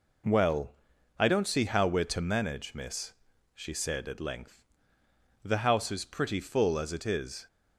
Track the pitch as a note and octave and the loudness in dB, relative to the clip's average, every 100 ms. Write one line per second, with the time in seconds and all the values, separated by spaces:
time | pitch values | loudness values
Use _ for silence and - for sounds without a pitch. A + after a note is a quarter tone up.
0 | _ _ G#2 G#2+ F2+ D2+ C#2+ _ _ _ | _ _ 2 4 6 2 -4 _ _ _
1 | _ - A2+ F#3+ G3 - G#2+ G2+ F#2+ F2 | _ 0 2 2 2 0 2 2 4 2
2 | E2+ - F2 A2 G2 C#2 - D2 B1+ - | 0 -2 -2 -2 -2 -6 -10 -12 -10 -10
3 | - _ _ _ _ - - D#2 - D2 | -12 _ _ _ _ -14 -10 -6 -4 -4
4 | C2+ C2 D2+ B1 B1 _ _ _ _ _ | -6 -8 -6 -8 -12 _ _ _ _ _
5 | _ _ _ _ G2+ G#2+ A#2+ A2+ - G2 | _ _ _ _ -2 0 4 2 0 -6
6 | - - D3 G2 - C3+ G2 D#2 D#2 E2 | -8 -4 -2 -2 -2 2 4 2 -2 -4
7 | A2+ F2 B1+ - - _ _ | -2 -2 -4 -12 -16 _ _